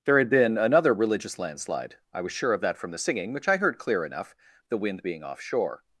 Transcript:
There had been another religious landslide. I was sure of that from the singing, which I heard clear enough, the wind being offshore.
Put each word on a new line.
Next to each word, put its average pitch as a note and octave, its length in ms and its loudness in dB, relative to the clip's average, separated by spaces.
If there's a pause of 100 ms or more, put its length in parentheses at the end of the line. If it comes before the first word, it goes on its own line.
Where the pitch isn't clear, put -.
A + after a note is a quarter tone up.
There C#3+ 120 6
had B2 140 4
been A#2 260 6
another C3 380 4
religious G#2+ 420 0
landslide. D2 600 -8 (140)
I F#2 100 -6
was F2+ 100 -6
sure B2 220 0
of F#2+ 80 -2
that F#2 160 -2
from - 120 -10
the E2+ 80 -10
singing, A2 360 -4
which C#3 140 -6
I G3 100 2
heard F#3 200 0
clear F#2+ 260 0
enough, D2+ 320 -10 (340)
the A#2 80 -2
wind G2 260 -4
being E2 200 -6
offshore. C#2+ 600 -6 (160)